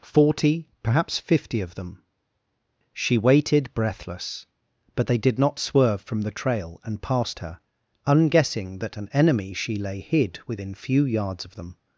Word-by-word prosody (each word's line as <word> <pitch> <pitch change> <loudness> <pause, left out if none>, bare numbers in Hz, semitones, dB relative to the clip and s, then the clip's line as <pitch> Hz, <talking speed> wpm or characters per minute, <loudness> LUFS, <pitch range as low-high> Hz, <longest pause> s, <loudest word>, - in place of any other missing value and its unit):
Forty, 150 +1 +3
perhaps 130 +9 +1
fifty 150 - 0
of 90 -2 -9
them. 90 0 -12 0.9
She 120 - +1
waited 135 +3 +4
breathless; 110 -6 -5 0.5
but - - 0
they 120 - +3
did 125 +3 +1
not 140 +2 +2
swerve 120 -8 +3
from 105 +1 -5
the 105 0 -4
trail 100 -8 -4
and 110 -2 -7
passed 125 -1 -2
her, 85 0 -11 0.5
unguessing 145 - +3
that 115 - -7
an 105 -1 -9
enemy 140 - +3
she 95 +6 -3
lay 100 -1 -6
hid 125 - 0
within 100 -4 -7
few 135 +7 +1
yards 100 -8 -3
of 90 - -21
them. 85 +1 -13
115 Hz, 155 wpm, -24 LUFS, 95-140 Hz, 0.9 s, waited